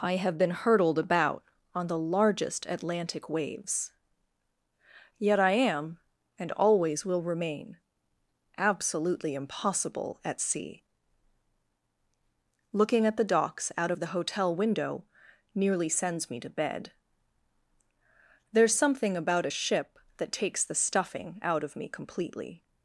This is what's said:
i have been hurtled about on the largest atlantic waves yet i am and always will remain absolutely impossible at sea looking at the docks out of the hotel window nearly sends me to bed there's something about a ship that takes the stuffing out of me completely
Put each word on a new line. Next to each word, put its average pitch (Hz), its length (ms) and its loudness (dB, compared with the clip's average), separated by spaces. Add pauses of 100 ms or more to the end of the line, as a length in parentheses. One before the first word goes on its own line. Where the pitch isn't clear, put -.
i 180 120 0
have 185 200 0
been 170 140 4
hurtled 175 480 4
about 156 460 2 (320)
on 180 100 -2
the 165 140 -2
largest 190 720 2
atlantic 170 580 -6
waves - 640 -4 (1300)
yet 208 200 4
i 190 140 4
am 165 480 0 (380)
and 175 140 -6
always 180 520 4
will 180 180 -2
remain 165 540 -6 (840)
absolutely 175 760 0
impossible - 920 -4
at 156 160 -6
sea - 440 -6 (1900)
looking 220 340 4
at 220 120 2
the 226 80 2
docks - 500 0
out 175 160 -2
of 170 100 -2
the 165 140 -6
hotel 175 420 0
window 170 480 -2 (520)
nearly 190 340 0
sends 170 400 -2
me 120 120 -8
to - 80 -12
bed - 420 -6 (1600)
there's 226 220 6
something 254 420 2
about 170 300 0
a 139 40 0
ship - 480 -2 (200)
that - 160 -6
takes - 320 -4
the - 100 -8
stuffing - 680 -2
out 156 220 0
of 143 100 -8
me - 140 -8
completely - 800 -8 (180)